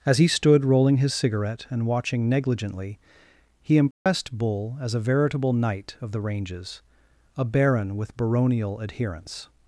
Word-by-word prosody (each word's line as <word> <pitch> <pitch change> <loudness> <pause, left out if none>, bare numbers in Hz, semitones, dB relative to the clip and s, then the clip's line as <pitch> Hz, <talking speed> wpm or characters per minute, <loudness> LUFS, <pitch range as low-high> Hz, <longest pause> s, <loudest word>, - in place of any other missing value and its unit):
As 135 -2 +3
he 165 +3 +7
stood 150 -4 +5
rolling 135 +1 +5
his 135 +1 +1
cigarette 110 -5 -2
and 115 -3 -3
watching 120 0 -1
negligently, 105 -7 -2 0.6
he 155 - +3
impressed 145 +1 0
Bull 110 +1 -4
as 120 -2 -4
a - - 0
veritable 135 +2 +1
knight 110 -4 -3
of 120 -4 -9
the 110 -1 -5
ranges, 95 -3 -8 0.6
a 135 - -1
baron 120 -5 +1
with 110 0 -7
baronial 115 -3 0
adherents. 105 -5 -8
120 Hz, 150 wpm, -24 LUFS, 105-135 Hz, 0.6 s, he